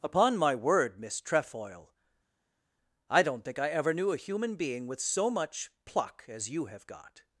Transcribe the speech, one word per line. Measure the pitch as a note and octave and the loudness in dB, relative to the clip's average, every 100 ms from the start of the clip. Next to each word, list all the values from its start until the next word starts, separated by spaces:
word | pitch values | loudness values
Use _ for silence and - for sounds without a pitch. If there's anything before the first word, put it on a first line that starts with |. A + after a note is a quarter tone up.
"Upon | D3+ F3+ A#3+ | 0 4 6
my | A3+ D3+ | 6 2
word, | B2+ B2+ F#3 B2 F#2+ | 4 4 4 4 -2
Miss | G#2+ - | -10 -10
Trefoil, | - D#3 - A#2 G#2 F2+ - _ _ _ _ _ _ _ _ _ _ _ _ | 0 0 0 -10 -10 -14 -20 _ _ _ _ _ _ _ _ _ _ _ _
I | D3 | 4
don't | D3+ B2 | 4 -2
think | C3 B2+ | -8 -4
I | D3 | -2
ever | D#3+ D3+ | 0 0
knew | E3 G3 | 0 0
a | D#3 | -2
human | - G3+ A#3 G3 | -4 -4 -4 -4
being | D3+ B2 B2 | -4 -4 -6
with | C3 | -6
so | - - A3 | -2 0 0
much | A3 D#3 - - _ | 0 -4 -6 -12 _
pluck | - F#3+ G#2 - - | -2 -2 -2 -10 -14
as | A2+ A2 | -10 -6
you | D#3 A#2 | -6 -6
have | G2+ - | -10 -14
got." | D2+ - - _ _ | -16 -16 -20 _ _